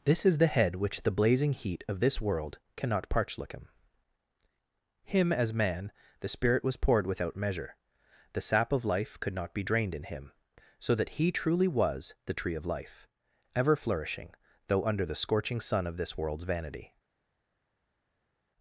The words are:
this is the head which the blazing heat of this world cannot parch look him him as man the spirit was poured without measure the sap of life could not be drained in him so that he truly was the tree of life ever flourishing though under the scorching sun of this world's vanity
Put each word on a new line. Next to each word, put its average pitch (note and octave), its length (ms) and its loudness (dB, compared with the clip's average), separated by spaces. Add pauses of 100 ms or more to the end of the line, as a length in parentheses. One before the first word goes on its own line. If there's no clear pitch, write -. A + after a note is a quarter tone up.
this D#3 200 2
is E3+ 140 6
the D#3+ 80 6
head F#2+ 300 2
which G2 260 -4
the A2 80 2
blazing B2 420 4
heat - 340 -6
of F#2+ 120 -4
this B2 200 2
world E2 380 -2 (180)
cannot G#2+ 340 -2
parch - 280 0
look - 140 -10
him - 180 -14 (1300)
him F3+ 280 2
as A#2+ 220 0
man G2 380 -2 (300)
the - 60 -6
spirit - 360 2
was B2+ 140 0
poured A2 280 4
without F2+ 300 -2
measure G2 400 -4 (580)
the - 80 -2
sap A2 300 2
of C3 120 0
life G#2 360 -2
could G#2+ 140 -4
not F2+ 200 -6
be G2+ 100 -4
drained G#2 300 0
in D2+ 100 -8
him C#2+ 280 -10 (480)
so - 160 2
that G#2 140 -2
he E3 220 0
truly F3+ 360 0
was F2+ 480 0 (100)
the - 80 -4
tree E2+ 220 -4
of D#2 100 -6
life - 420 -6 (480)
ever C3+ 200 4
flourishing E2+ 600 -4 (340)
though G2 160 2
under G#2 200 0
the E2 120 -2
scorching G#2+ 440 -2
sun F#2+ 260 0
of E2+ 120 -6
this E2+ 180 -4
world's D#2 280 -4
vanity E2 500 -6 (1700)